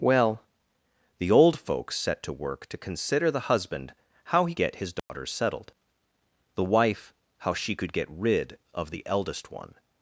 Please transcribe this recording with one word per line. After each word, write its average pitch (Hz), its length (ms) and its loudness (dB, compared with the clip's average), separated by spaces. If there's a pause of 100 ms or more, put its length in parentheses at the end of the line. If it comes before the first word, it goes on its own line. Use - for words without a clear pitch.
Well, 123 400 4 (760)
the 90 100 -2
old 156 300 8
folks - 360 -6
set - 280 -4
to - 100 -8
work 69 360 -8
to - 80 -12
consider 143 520 -2
the 139 220 -4
husband 82 420 -2 (300)
how 175 220 2
he 170 100 -6
get 87 220 0
his 90 160 -8
daughters - 400 -10
settled, - 400 -4 (800)
the 98 80 0
wife 107 500 2 (260)
how 90 140 -2
she - 220 -4
could 90 180 -6
get 80 160 -2
rid 82 500 -2 (140)
of 80 180 -6
the - 140 -12
eldest 92 460 -4
one. 50 240 -14 (260)